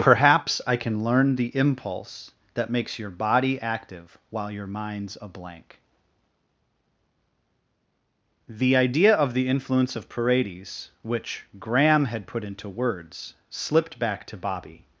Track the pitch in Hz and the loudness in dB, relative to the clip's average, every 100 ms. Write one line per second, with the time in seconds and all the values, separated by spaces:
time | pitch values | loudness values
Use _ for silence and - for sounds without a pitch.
0 | 143 117 143 156 - - - 120 117 107 | 6 8 8 4 2 -6 -2 -2 0 -2
1 | 113 127 139 127 120 135 139 131 101 95 | 2 4 4 2 0 2 2 2 -4 -8
2 | - - - _ _ - 113 120 113 - | -10 -18 -18 _ _ -6 -2 -2 -4 -8
3 | 107 90 107 123 131 135 113 113 - 90 | -10 -4 2 4 2 -2 -4 -4 -8 -16
4 | 85 - _ 110 104 101 98 101 107 104 | -16 -20 _ -8 -6 -8 -8 -6 -6 -6
5 | 101 - 104 95 90 85 _ - _ _ | -8 -10 -14 -12 -14 -16 _ -20 _ _
6 | _ _ _ _ _ _ _ _ _ _ | _ _ _ _ _ _ _ _ _ _
7 | _ _ _ _ _ _ _ _ _ _ | _ _ _ _ _ _ _ _ _ _
8 | _ _ _ _ - 107 127 131 127 131 | _ _ _ _ -16 0 4 4 4 4
9 | 202 190 139 123 127 135 - 131 127 113 | 4 6 2 0 0 -2 2 2 2 -2
10 | - - 120 127 104 90 95 - - _ | -8 -2 2 2 0 -6 -14 -14 -16 _
11 | 110 117 - - - 98 110 123 151 151 | -4 -4 -4 -12 -14 -14 0 4 6 4
12 | 131 110 95 117 101 98 104 98 123 92 | 2 -2 -6 -6 -6 -8 -10 -2 -2 -2
13 | 82 - - _ _ - - 156 160 - | -10 -16 -16 _ _ -12 0 0 0 -6
14 | 113 101 - 95 98 92 82 82 _ _ | -4 -4 -10 -8 -6 -6 -10 -20 _ _